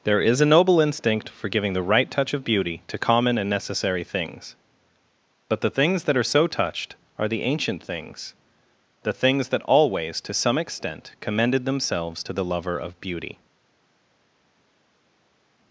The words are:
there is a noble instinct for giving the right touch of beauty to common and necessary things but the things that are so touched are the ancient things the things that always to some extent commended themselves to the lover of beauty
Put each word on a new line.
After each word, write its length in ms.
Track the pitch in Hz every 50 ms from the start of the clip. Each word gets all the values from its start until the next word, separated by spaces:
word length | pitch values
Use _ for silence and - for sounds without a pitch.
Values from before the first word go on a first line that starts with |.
| _
there 180 | 107 104 101
is 200 | 82 110 123 135
a 60 | 151
noble 340 | 151 151 165 185 185 180 165
instinct 480 | 151 151 143 - - 117 110 107 - -
for 180 | - - -
giving 260 | 101 98 107 101 101 92
the 100 | 92 90
right 260 | 90 104 120 131 -
touch 240 | - - 139 - -
of 100 | 139 131
beauty 380 | - 110 101 92 87 85 85 _
to 100 | - -
common 400 | 101 - - 117 117 123 123 120
and 100 | 110 98
necessary 560 | 101 101 98 - - 98 - - 98 92 90 85
things 520 | - - 95 82 - - - - - - _ _ _ _ _ _ _ _ _ _ _ _ _ _ _ _ _ _
but 140 | _ 110 104
the 80 | - 107
things 360 | - - 139 165 190 180 -
that 120 | - 139
are 60 | 131 113
so 240 | - - 147 165
touched 480 | 165 - - 95 82 - - - _ - _ _ _ _ -
are 80 | 107
the 160 | 104 110 107 -
ancient 400 | 120 143 160 - - 98 82 -
things 500 | - 90 82 71 53 52 - - - _ _ _ _ _ _ _ _ _ _ _ _ _ _ _
the 100 | 110 101
things 360 | - - 131 135 139 127 -
that 120 | - 120
always 580 | - - 127 147 156 127 95 87 82 80 82 -
to 120 | - - 101
some 240 | - - 123 120
extent 540 | 151 170 - - - - 87 78 - - - - _
commended 460 | - 107 104 110 117 123 127 135 127
themselves 580 | 135 135 139 - - 104 87 85 85 82 -
to 120 | - - 95
the 120 | 98 92
lover 320 | 90 90 87 82 87 87
of 200 | 73 69 87 87 _
beauty 380 | - 95 87 82 80 - - _ _ _ _ _ _ _ _ _ _ _ _ _ _ _ _ _ _ _ _ _ _ _ _ _ _ _ _ _ _ _ _ _ _ _ _ _ _ _ _ _ _ _ _ _ _ _